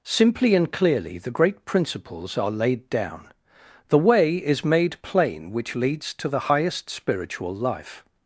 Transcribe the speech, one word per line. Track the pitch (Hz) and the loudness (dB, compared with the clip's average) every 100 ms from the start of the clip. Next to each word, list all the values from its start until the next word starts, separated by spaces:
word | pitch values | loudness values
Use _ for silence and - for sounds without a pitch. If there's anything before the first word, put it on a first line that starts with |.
Simply | - - 226 233 247 | -6 4 4 4 2
and | 190 165 | 4 2
clearly | - 180 127 80 87 | 2 2 2 -2 -8
the | 127 | -8
great | 123 170 202 | 2 2 2
principles | - 190 165 - - 85 90 - | -2 0 0 -6 -12 -12 -6 -2
are | 104 | -2
laid | 107 120 123 _ | 0 0 0 _
down, | 117 95 80 - _ _ _ - - _ | -4 -4 -10 -20 _ _ _ -20 -20 _
the | 147 | 4
way | 180 233 156 180 | 6 4 4 0
is | 147 143 | -2 0
made | 156 165 175 - | 2 2 2 -4
plain | - 190 143 78 80 | -2 2 2 -2 -8
which | 113 117 | -6 -6
leads | 123 127 151 - | -2 -2 -2 -10
to | - 151 | -8 -4
the | 135 - | -4 0
highest | 143 170 - - | 0 0 -6 -12
spiritual | - - 98 90 - 90 | -6 -4 -4 -4 -8 -8
life. | 98 127 85 - - _ _ | -4 -4 -4 -12 -20 _ _